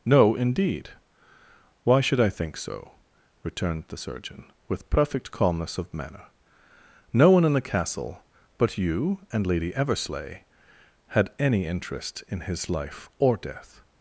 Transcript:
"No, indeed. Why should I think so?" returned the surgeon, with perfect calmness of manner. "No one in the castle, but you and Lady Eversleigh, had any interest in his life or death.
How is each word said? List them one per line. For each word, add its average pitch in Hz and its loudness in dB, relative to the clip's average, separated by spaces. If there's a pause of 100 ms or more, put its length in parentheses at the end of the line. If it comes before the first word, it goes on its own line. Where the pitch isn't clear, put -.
"No, 117 6
indeed. 123 -2 (920)
Why 127 4
should 131 0
I 110 4
think 80 -6
so?" - -12 (480)
returned 82 -4
the - -12
surgeon, - -12 (200)
with - -6
perfect - 0
calmness 85 0
of 87 -8
manner. - -12 (840)
"No 143 8
one 185 8
in 156 4
the 139 2
castle, - -6 (340)
but 117 0
you 101 -2
and 107 0
Lady 87 0
Eversleigh, 82 -6 (640)
had 101 0
any 123 2
interest 80 -8
in 90 -6
his - -6
life 73 -6
or 123 2
death. - -14 (200)